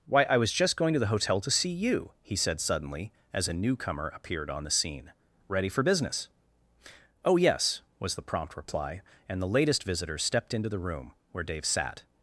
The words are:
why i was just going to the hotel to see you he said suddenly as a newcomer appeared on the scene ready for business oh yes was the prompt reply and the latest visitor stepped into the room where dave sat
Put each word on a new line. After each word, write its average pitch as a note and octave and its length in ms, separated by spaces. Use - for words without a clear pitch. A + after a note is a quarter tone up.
why C#3 180
i C3 140
was A#2 140
just - 260
going D#3+ 160
to D3+ 60
the A2 80
hotel G2+ 340
to C3+ 100
see - 180
you F#3+ 420
he - 140
said D#2+ 240
suddenly D2+ 520
as F#2 140
a E2+ 60
newcomer F2 560
appeared D#2 400
on D2 160
the D2+ 80
scene - 420
ready F#2+ 200
for C3 140
business D#3 460
oh F3+ 120
yes - 460
was F#2+ 160
the - 80
prompt D#2+ 340
reply D#2 460
and F#2 140
the F#2 40
latest C#3 360
visitor E2 360
stepped - 360
into A2 140
the G#2 100
room D#2 360
where F2+ 120
dave D#2 200
sat - 400